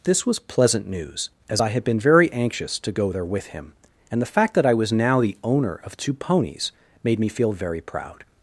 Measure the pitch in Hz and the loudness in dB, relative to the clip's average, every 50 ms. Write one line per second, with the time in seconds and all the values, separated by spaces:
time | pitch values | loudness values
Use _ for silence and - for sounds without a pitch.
0 | _ 180 185 - - 247 226 - _ - - - 127 117 - 107 - 101 95 90 | _ 0 0 2 2 0 -2 -2 _ -2 2 4 4 4 4 0 -2 -4 -8 -8
1 | 78 71 71 - - - _ _ _ - 110 110 117 110 110 127 107 123 113 110 | -8 -8 -8 -10 -10 -10 _ _ _ -4 0 0 0 0 0 -2 0 0 0 2
2 | 104 143 160 170 175 - - 123 120 117 - - - - - - - 110 92 110 | 4 6 6 6 6 4 0 -2 -2 -2 -2 -6 -8 -8 -8 -6 -6 -4 -2 0
3 | 101 98 90 95 87 85 101 98 - - - 82 73 76 _ _ - _ _ _ | -2 0 -2 -4 -4 -4 -4 -6 -6 -8 -14 -14 -14 -16 _ _ -20 _ _ _
4 | _ _ 113 117 120 - - 202 220 220 - 180 143 131 120 113 110 104 110 110 | _ _ -2 -2 -2 0 2 0 0 2 2 2 4 4 4 4 2 2 2 2
5 | 117 123 131 131 120 104 92 _ - 113 127 147 135 98 78 - - - - - | 2 4 4 2 2 0 -2 _ -2 0 0 0 0 -2 -4 -8 -12 -16 -12 -6
6 | - 143 135 - - - 180 180 117 76 - - - - _ _ _ _ _ _ | -6 -6 -6 -6 -2 0 0 0 0 -2 -4 -8 -10 -10 _ _ _ _ _ _
7 | - 117 113 107 110 104 - - 120 110 104 87 95 87 82 82 80 - - 76 | -2 -2 0 0 0 -4 0 -2 -2 -2 -2 -4 -4 -4 -4 -6 -8 -8 -8 -8
8 | 71 71 - - - _ _ _ | -8 -10 -16 -20 -20 _ _ _